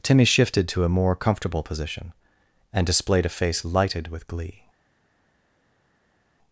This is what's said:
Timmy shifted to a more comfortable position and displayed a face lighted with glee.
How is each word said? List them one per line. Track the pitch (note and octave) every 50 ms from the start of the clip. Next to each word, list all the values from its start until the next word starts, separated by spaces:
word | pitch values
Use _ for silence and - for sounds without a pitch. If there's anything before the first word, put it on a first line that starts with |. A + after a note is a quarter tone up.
| -
Timmy | - C3+ C3+ B2
shifted | - - - B2+ - - G2+ F2+
to | F2 - F#2 F2+
a | E2+
more | F2+ F2+ F#2 F#2 F#2
comfortable | - - A2 G#2 - - F2+ E2+ E2
position | - - - D#2 D2+ - - - - E2+ - _ _ _ _ _ _ _ _ _ _ _
and | - G2 F2
displayed | E2+ F2 - - - G2 F#2 E2+
a | E2+
face | - - F#2 F2 E2 - -
lighted | E2+ F2 F#2 G2 F#2+ - E2+ E2
with | E2 E2+ E2 -
glee. | - F2 E2+ E2 - - - _ _ _ _ _ _ _ _ _ _ _ _ _ _ _ _ _ _ _ _ _ _ _ _ _ _ _ _ _ _ _ _ _ _ _ _ _ _